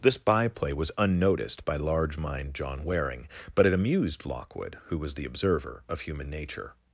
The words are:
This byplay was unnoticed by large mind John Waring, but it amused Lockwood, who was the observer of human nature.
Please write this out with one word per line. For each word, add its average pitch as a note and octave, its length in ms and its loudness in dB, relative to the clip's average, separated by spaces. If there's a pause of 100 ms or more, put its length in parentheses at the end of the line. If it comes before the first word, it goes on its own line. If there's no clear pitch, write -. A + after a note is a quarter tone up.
This C3 160 6
byplay G#2+ 560 2
was D2 240 0
unnoticed F#2 640 2
by D2+ 120 0
large D#2 420 0
mind C#2 380 -4
John C#2 320 -6
Waring, C#2+ 420 -2 (260)
but G2 120 8
it F#2 80 6
amused C3 500 2
Lockwood, A#1+ 640 -8
who E2+ 120 -4
was C#2+ 180 -6
the C#2 100 -6
observer D#2 640 -2
of E2+ 120 -4
human D2 280 -8
nature. D2 440 -10 (200)